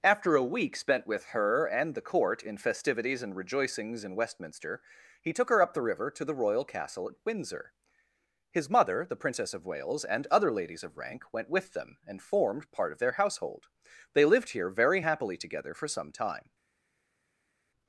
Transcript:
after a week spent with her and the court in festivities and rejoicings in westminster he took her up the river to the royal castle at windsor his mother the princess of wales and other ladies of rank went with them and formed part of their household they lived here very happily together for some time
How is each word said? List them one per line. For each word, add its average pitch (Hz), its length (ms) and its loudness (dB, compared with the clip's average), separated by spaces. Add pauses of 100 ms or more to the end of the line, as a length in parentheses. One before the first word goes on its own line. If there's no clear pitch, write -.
after 190 320 6
a 135 80 6
week 156 320 -2
spent 127 300 0
with 107 200 -2
her 113 420 2
and 143 260 -2
the - 80 -6
court 113 400 0
in 107 160 -10
festivities 120 640 -2
and 101 140 -8
rejoicings 113 680 -4
in 95 120 -10
westminster 92 640 -6 (400)
he 165 100 -4
took 247 180 0
her 220 120 6
up - 140 4
the 147 80 0
river 110 260 -2
to - 160 -8
the 151 80 -4
royal 120 320 2
castle 90 420 -8
at - 60 -10 (100)
windsor 208 480 -6 (800)
his 151 180 0
mother 156 380 4
the 123 100 -6
princess - 380 -4
of 87 140 -8
wales 85 360 -4
and 123 240 -2
other 190 240 6
ladies 85 320 -4
of 80 140 -14
rank 64 340 -12
went - 200 -6
with 185 220 -2
them - 340 -10
and 98 120 -12
formed 143 520 -2
part 87 200 -2
of 76 60 -12
their 123 160 0
household - 540 -2 (460)
they 143 120 8
lived 220 240 4
here 92 220 -2
very 135 300 4
happily 147 360 0
together 78 380 -10
for - 140 -8
some 76 260 -6
time - 360 -6 (1400)